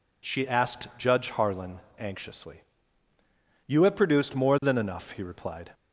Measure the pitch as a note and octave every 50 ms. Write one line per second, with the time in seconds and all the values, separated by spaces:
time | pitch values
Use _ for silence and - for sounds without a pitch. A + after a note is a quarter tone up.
0 | _ _ _ _ - - - C3+ C3 C3 B2 A#2+ B2 A#2+ - - - - - -
1 | - B2+ B2+ B2 A#2+ - - - G#2+ G#2 F#2+ F#2 F#2 F2+ F2+ F#2 - _ _ -
2 | A#2 G2+ F#2+ - - - - - - E2 D#2+ - _ _ _ _ _ _ _ _
3 | _ _ _ _ _ _ _ _ _ _ _ _ _ - C3+ D3+ F3+ G3+ G3 -
4 | G#3 E3+ D3 C#3+ C#3 - - C3+ C3 C3+ C#3 C#3+ C#3 C#3 B2+ A#2+ G#2+ G2 F2+ F2
5 | - - - - G2 F2 E2+ - - F#2 E2 E2 F2 - - _ _ _